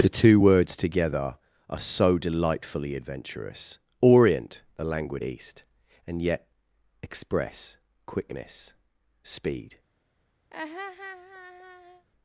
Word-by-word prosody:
'The 95 - +4
two 110 -1 +7
words 95 -3 +6
together 80 -7 -2 0.3
are - - -8
so 90 -1 +4
delightfully 80 -4 -3
adventurous. 65 - -9 0.2
Orient 125 -1 +6
the 80 - -8
languid 75 -3 -5
East, 65 - -9 0.4
and 85 0 -7
yet 85 -1 -2 0.6
express - - -4 0.3
quickness, - - -9 0.5
speed. - - -6
85 Hz, 85 wpm, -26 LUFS, 75-95 Hz, 0.6 s, two